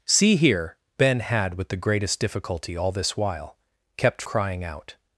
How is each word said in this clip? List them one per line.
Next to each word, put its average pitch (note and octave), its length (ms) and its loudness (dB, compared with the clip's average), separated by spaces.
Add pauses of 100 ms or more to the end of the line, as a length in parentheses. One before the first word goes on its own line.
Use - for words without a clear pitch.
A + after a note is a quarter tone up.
"See G#3 300 6
here," A2+ 420 2 (200)
Ben C3+ 240 4
had G2+ 340 -2
with F#2 140 -6
the G2 80 -4
greatest G#2 420 -2
difficulty F#2 580 -4
all F#2 160 -2
this F#2+ 240 -4
while F2 400 -4 (400)
kept - 260 0
crying F#2+ 420 -4
out. D2+ 320 -12 (200)